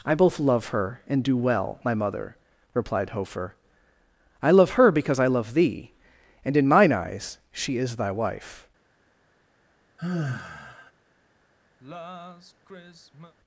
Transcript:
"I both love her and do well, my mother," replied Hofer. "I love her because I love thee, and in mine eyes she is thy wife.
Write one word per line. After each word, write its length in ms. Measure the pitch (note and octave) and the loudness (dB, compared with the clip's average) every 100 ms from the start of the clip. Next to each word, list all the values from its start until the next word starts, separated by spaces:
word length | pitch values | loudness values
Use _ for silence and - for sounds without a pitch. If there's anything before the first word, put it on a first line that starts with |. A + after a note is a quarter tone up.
"I 100 | - | -2
both 240 | D#3 F3+ - | 2 2 4
love 280 | C#3+ A#2+ - | 2 2 0
her 340 | A2+ F#2+ A#2+ - | -4 -4 -8 -2
and 160 | C#3 | -2
do 140 | B2+ B2+ | 2 0
well, 420 | B2 A2 F#2+ - | 2 0 -2 -6
my 100 | B2 | -4
mother," 440 | A2 G#2 - G#1 - _ _ _ | -2 -4 -6 -10 -16 _ _ _
replied 380 | B2 - G2+ F#2+ | -6 -2 -4 -4
Hofer. 440 | G#2 F#2+ F#2 F#2 _ _ _ _ _ _ _ _ _ | -6 -8 -8 -10 _ _ _ _ _ _ _ _ _
"I 100 | C#3 | 4
love 200 | F#3 F3+ | 6 6
her 200 | - B3 | 6 4
because 280 | D3+ D3 C3+ | 4 0 2
I 80 | B2+ | 2
love 260 | B2+ A2 | 2 0
thee, 380 | C3+ E3 F2+ - _ _ _ _ _ | 0 0 -2 -14 _ _ _ _ _
and 140 | C3+ C#3+ | 0 2
in 100 | C#3 | 6
mine 240 | E3 F#3+ | 6 6
eyes 460 | G#2 F2 G2 - - _ | 2 -4 -10 -12 -16 _
she 260 | - - A#2+ | -10 -6 -4
is 180 | B2+ | -4
thy 160 | A#2 G2+ | -4 -4
wife. 560 | G2 G#2+ - - - - _ _ _ _ _ _ _ _ _ _ _ _ _ F3 F3 C#3+ B2 - - - - - _ _ _ _ _ _ _ _ _ B2+ E3+ E3 F3+ F3 F3 F3+ _ _ F#3 F3 E3 - C#3 E3+ _ | -2 -4 -6 -14 -20 -20 _ _ _ _ _ _ _ _ _ _ _ _ _ -6 -4 -4 -6 -12 -18 -20 -20 -20 _ _ _ _ _ _ _ _ _ -20 -16 -16 -16 -18 -20 -20 _ _ -20 -20 -20 -20 -20 -20 _